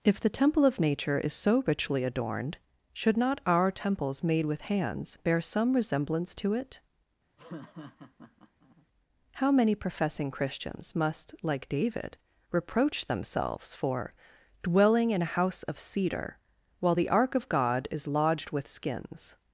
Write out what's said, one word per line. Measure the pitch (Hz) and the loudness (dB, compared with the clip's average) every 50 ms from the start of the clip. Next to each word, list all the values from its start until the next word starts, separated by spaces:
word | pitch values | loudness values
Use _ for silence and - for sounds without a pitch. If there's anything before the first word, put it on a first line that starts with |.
| _ | _
If | 208 196 - | 2 2 2
the | - 214 | 0 -2
temple | - - 269 294 - 320 277 | 2 4 2 4 4 6 4
of | 269 - - | 4 4 4
nature | 165 151 143 - - - 143 139 | 2 2 2 0 0 -2 0 0
is | - 147 - | 0 0 -2
so | - - 202 220 262 254 | 2 2 2 2 4 2
richly | - 151 - - - 143 131 127 | 0 0 0 0 -2 0 0 0
adorned, | 131 123 131 117 110 107 104 117 143 180 - _ _ _ _ _ _ | -2 -2 -2 -4 -2 -4 -4 -4 -6 -8 -10 _ _ _ _ _ _
should | _ - - 226 208 | _ 0 0 2 2
not | 226 240 262 233 - _ | 2 0 0 -2 -2 _
our | 180 175 170 185 190 | 2 4 4 4 2
temples | 190 - - 202 196 - 151 135 139 - - | 0 -2 -2 -2 0 0 -2 -4 -2 -2 0
made | 165 160 160 156 | 2 2 2 2
with | 151 151 - | 0 -2 -4
hands | - - 202 202 165 113 78 - - - - - _ | -2 -2 -2 0 0 -2 -4 -4 -6 -6 -8 -2 _
bear | 175 165 165 | 2 2 2
some | 165 - - 208 226 247 262 | 0 0 0 2 2 2 2
resemblance | 262 214 - 143 139 147 135 156 165 175 - - | 2 0 0 0 -2 0 0 -2 -2 -2 -4 -8
to | - - 196 208 | -4 -2 -2 -2
it? | 240 269 _ - - _ _ _ _ _ _ _ _ _ _ _ _ - - 175 151 131 - _ 160 151 139 _ _ 139 123 _ _ 120 113 _ _ - _ _ _ _ _ _ _ _ _ _ _ _ _ _ _ _ _ | -2 -4 _ -16 -20 _ _ _ _ _ _ _ _ _ _ _ _ -16 -14 -14 -14 -14 -14 _ -16 -16 -16 _ _ -20 -20 _ _ -20 -20 _ _ -20 _ _ _ _ _ _ _ _ _ _ _ _ _ _ _ _ _
How | _ - 262 277 | _ 0 2 4
many | 277 262 233 214 208 | 6 6 6 4 2
professing | 208 - 185 - - 160 151 - - 147 135 | 2 -2 -6 -2 0 0 0 0 -2 -2 -4
Christians | - - 143 139 - - - - - - - - - | -2 -2 -4 -4 -4 -8 -8 -10 -10 -8 -10 -6 -2
must, | 175 160 156 156 - - - - - - | 0 0 0 -2 -6 -14 -16 -16 -6 -4
like | 160 147 131 - | -2 -2 -4 -4
David, | _ 143 139 196 240 - - - - - _ _ _ _ _ _ _ | _ -2 -2 -2 -2 -2 -4 -8 -8 -14 _ _ _ _ _ _ _
reproach | - 131 - - - 226 269 294 - - - | -2 -2 -2 0 0 2 2 2 0 -4 -4
themselves | - 127 95 - - - - 67 62 58 - - - - | -4 -4 -4 -4 -4 -2 -2 -2 -2 -6 -8 -10 -12 -6
for | - - 139 127 127 - - _ _ - - - _ _ _ _ _ - | -4 -2 -2 -2 -2 -6 -8 _ _ -20 -20 -20 _ _ _ _ _ -4
"dwelling | 180 170 196 202 214 226 233 233 233 | 2 4 6 6 6 6 4 2 2
in | 214 180 | 2 0
a | 170 160 - | 0 0 0
house | 175 180 185 - - - | 0 0 0 0 -4 -8
of | - 151 - | -8 -8 -8
cedar, | - - - 196 190 175 - - - - - _ _ _ _ _ _ _ _ _ | -8 -4 -2 0 0 0 -2 -4 -8 -10 -14 _ _ _ _ _ _ _ _ _
while | - 175 170 | 2 2 4
the | 175 170 - | 4 2 2
ark | - 208 254 262 - | 4 2 2 2 0
of | 254 - _ | -2 -2 _
God | - 143 127 120 123 127 135 - | 0 2 2 2 0 0 -2 -4
is | - 151 - | -6 -6 -4
lodged | 147 143 151 151 160 165 156 - - | -2 0 2 4 2 2 0 -4 -4
with | 156 143 - | -6 -6 -4
skins." | - - - - 151 123 - - - - 160 - - - _ _ _ | -6 -10 -6 -4 -6 -6 -6 -8 -10 -12 -12 -14 -14 -14 _ _ _